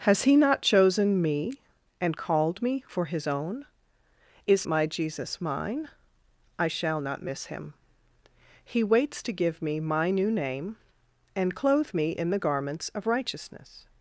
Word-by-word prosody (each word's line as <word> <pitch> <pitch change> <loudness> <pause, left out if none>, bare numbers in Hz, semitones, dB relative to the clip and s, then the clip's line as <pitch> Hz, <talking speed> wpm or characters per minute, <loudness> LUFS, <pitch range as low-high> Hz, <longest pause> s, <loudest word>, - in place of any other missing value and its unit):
Has 200 -2 +5
he 275 +2 +7
not 285 -1 +6
chosen 195 0 +5
me, 155 - -1 0.5
and 170 -3 0
called 165 +5 0
me 260 +2 -1
for 180 -1 -3
his 160 -3 -5
own? 160 - -3 0.8
Is 195 -1 +5
my 155 -1 +1
Jesus 155 0 -5
mine? 230 - -4 0.7
I 170 - +2
shall 155 -1 -1
not 140 -1 -5
miss 135 - -7
him. 75 0 -11 0.9
He 235 -1 0
waits 230 +7 +2
to 235 - -5
give 170 -3 -1
me 155 -1 -2
my 155 +2 0
new 195 +2 +1
name, 185 +1 -3 0.6
and 185 -2 0
clothe 280 +1 +2
me 160 -3 0
in 170 +1 -2
the 200 - +1
garments 145 -2 -2
of 210 - -6
righteousness." 235 +3 -4
175 Hz, 155 wpm, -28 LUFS, 155-220 Hz, 0.9 s, he